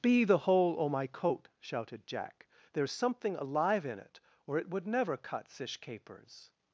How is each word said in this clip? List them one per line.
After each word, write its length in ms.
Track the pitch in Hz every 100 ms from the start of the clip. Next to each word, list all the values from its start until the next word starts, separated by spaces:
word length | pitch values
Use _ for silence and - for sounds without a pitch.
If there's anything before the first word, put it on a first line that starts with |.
"'Be 220 | 240 247
the 160 | 208 175
hole 360 | - 185 175 160
o' 100 | 147
my 160 | 139
coat,' 440 | 135 - 175 135 - _
shouted 480 | - 131 110 110 -
Jack, 400 | 120 - _ - _ _
'there's 200 | 156 139
something 440 | - 247 240 214 170
alive 500 | 135 147 175 208 143
in 140 | 101
it, 200 | - - _ _ -
or 120 | 147
it 120 | 175
would 180 | 190 185
never 300 | 240 208 135
cut 320 | - 117 -
sich 300 | - 123 -
capers!' 720 | - 110 - 90 - - - _ _